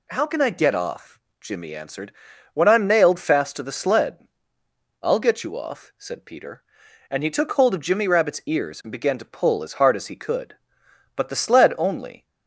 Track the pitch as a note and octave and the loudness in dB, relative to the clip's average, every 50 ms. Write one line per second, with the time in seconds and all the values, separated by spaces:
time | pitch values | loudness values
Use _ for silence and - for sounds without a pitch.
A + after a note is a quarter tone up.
0 | _ _ - A3 D4 D4+ - D4+ C#4+ A#3+ F3+ - D#3 C#3+ G#2 F#2 F2 E2 - - | _ _ -4 -4 -4 -2 0 0 0 0 2 2 2 2 2 2 -2 -4 -6 -10
1 | - - _ _ _ _ _ _ - - G#2 F2+ E2+ D#2 D2+ D2+ D#2 D#2 - G2 | -16 -20 _ _ _ _ _ _ -12 -10 -10 -8 -8 -10 -10 -12 -12 -12 -12 -12
2 | G2 G2+ _ - - - - - _ _ _ C#3+ E3+ G3+ A3+ A3+ G#3 G3 G#3+ A3 | -14 -14 _ -20 -20 -20 -20 -20 _ _ _ 4 6 6 6 6 4 2 4 6
3 | G3 F3 F#3 F3 - - D3 C#3+ C#3+ - - - B2+ C3+ C3+ - - F#3+ G#3 A3+ | 6 6 4 2 2 2 2 2 2 -2 -6 -10 -10 -8 -8 -4 0 2 2 2
4 | G#2+ D2+ - _ _ _ _ _ _ _ _ _ _ _ _ _ _ _ _ _ | 2 -2 -6 _ _ _ _ _ _ _ _ _ _ _ _ _ _ _ _ _
5 | F#2 G2+ E3 A3 G#3+ B3 A3 - - G#2 E2 C#2 A1+ G1+ - - - - _ _ | 0 0 0 2 2 0 -2 0 -8 -10 -8 -8 -8 -10 -12 -12 -16 -20 _ _
6 | - - - - _ - E2+ D2 C#2+ C#2+ - _ _ _ _ _ - - _ _ | -12 -12 -12 -12 _ -16 -16 -14 -14 -14 -16 _ _ _ _ _ -20 -20 _ _
7 | _ _ C#3 C#3 D3 D#3 D3+ - D#4 D4+ - - C4 B3 G3 E3 C#3 E3+ F3+ G#3 | _ _ -6 -4 -4 -2 -2 -2 -4 -2 2 2 2 2 2 -2 -2 -2 -2 -2
8 | G#3+ F#3+ F3+ E3+ D#3 D3 - - _ - D#3+ D3 G2 D#2 D#2 - - A2 G#2+ A#2+ | 0 2 2 2 2 0 -6 -8 _ -4 -4 -4 -4 -6 -10 -14 -12 -12 -10 -2
9 | - C#3+ C3+ A#2+ G#2+ _ - - - E3 A2+ E2 D#2 D#2+ - - C#3 C3+ A#2 G2 | -2 -2 -2 -2 -8 _ -8 -2 0 0 0 0 -4 -10 0 2 4 4 4 2
10 | - - F2 _ - - - D2+ - _ - _ _ _ _ _ _ _ _ _ | -6 -10 -14 _ -6 -6 -6 -6 -6 _ -18 _ _ _ _ _ _ _ _ _
11 | _ _ _ - C3 - C3+ - - - A#3 C4 A#3 D#3 C3 - E3 G3 F#3 A2+ | _ _ _ -6 -4 -4 -2 -4 0 4 6 6 6 6 4 0 -2 -2 -2 -6
12 | D#2+ A#1+ - - _ _ _ _ _ | -10 -12 -16 -18 _ _ _ _ _